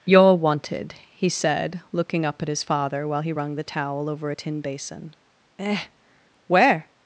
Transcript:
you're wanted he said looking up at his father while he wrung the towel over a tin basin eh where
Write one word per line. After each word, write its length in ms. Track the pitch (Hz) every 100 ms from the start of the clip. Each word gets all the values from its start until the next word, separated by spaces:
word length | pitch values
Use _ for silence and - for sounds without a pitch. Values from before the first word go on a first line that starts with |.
you're 300 | - 185 190
wanted 600 | 180 156 147 - - 156 - -
he 180 | _ 180
said 520 | - 156 147 165 175 _
looking 340 | 175 165 170
up 160 | 151 -
at 60 | 151
his 160 | 147
father 440 | - 147 139 139 151
while 140 | 147
he 120 | 160
wrung 240 | 151 147
the 80 | 147
towel 460 | 156 156 143 143 147
over 220 | 151 147
a 60 |
tin 260 | 143 160 151
basin 540 | 143 139 - - 160 _ _ _ _ -
eh 200 | 202 202 - _ _ _ _ _ -
where 400 | 180 262 165 - _